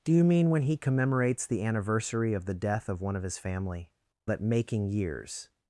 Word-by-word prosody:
Do 160 - 0
you 170 +1 +7
mean 170 -1 +6
when 160 -3 +3
he 155 +3 +1
commemorates 130 -3 +2
the 115 -3 -2
anniversary 110 +1 0
of 95 -4 -4
the 100 -1 -4
death 105 +4 -2
of 95 -2 -4
one 100 0 -3
of 95 - -4
his 95 -1 -5
family? 90 -2 -6 0.4
That' - - -1
making 110 0 0
years 100 -6 -5
110 Hz, 200 wpm, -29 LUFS, 95-130 Hz, 0.4 s, you